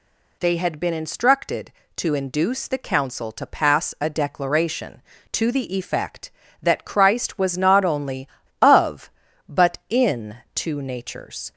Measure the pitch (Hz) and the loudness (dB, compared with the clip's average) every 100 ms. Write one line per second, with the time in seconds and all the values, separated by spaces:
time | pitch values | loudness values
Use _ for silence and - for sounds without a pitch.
0 | _ _ _ _ 175 170 175 151 175 165 | _ _ _ _ -2 0 -2 -2 -4 -4
1 | 156 - 240 269 - 117 98 _ _ - | -6 0 2 2 0 -8 -8 _ _ -4
2 | 170 143 135 147 180 254 - 262 - 170 | -2 -2 -2 0 0 -2 -6 -8 0 -2
3 | 135 - 113 - 131 - 147 147 - - | -2 -6 -10 -8 -12 0 2 2 0 -4
4 | 156 156 143 - 135 151 170 - 80 - | -4 -2 -2 -4 -2 0 0 -4 -10 -14
5 | _ - _ - 226 247 233 190 - 131 | _ -20 _ -2 0 0 -2 -6 -2 -4
6 | 90 - - _ _ _ 170 160 - 214 | -4 -10 -20 _ _ _ 0 0 -2 4
7 | 196 240 - - 190 175 185 196 190 147 | 4 4 -4 -2 -2 2 4 4 4 -2
8 | 143 131 131 _ _ _ 262 233 107 73 | -4 -8 -12 _ _ _ 6 8 4 -6
9 | - _ _ _ - 143 175 - _ 247 | -18 _ _ _ -6 2 2 2 _ 0
10 | 233 123 107 107 _ - 165 147 135 127 | 2 0 -6 -12 _ -8 -4 -4 -6 -8
11 | - - - - - | -10 -14 -14 -14 -14